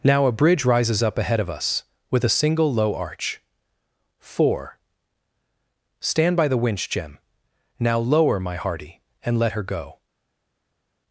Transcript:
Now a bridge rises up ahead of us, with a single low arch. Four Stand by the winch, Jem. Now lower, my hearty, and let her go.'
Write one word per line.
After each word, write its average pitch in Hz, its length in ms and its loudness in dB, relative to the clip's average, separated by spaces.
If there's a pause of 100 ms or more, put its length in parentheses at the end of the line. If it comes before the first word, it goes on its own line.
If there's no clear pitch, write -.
Now 139 220 4
a 131 60 4
bridge 147 340 2
rises 117 380 2
up 110 160 0
ahead 107 200 0
of 92 100 -2
us, - 340 -6 (260)
with 123 140 0
a 117 60 2
single 156 440 0
low 107 220 0
arch. - 440 -8 (800)
Four 92 600 -2 (1200)
Stand 170 360 0
by 160 120 2
the 131 100 2
winch, 117 320 -2
Jem. 78 300 -6 (600)
Now 117 200 0
lower, 127 400 2
my 90 160 -4
hearty, 82 460 -8 (220)
and 120 140 0
let 113 140 0
her 107 120 -6
go.' 82 380 -8 (1080)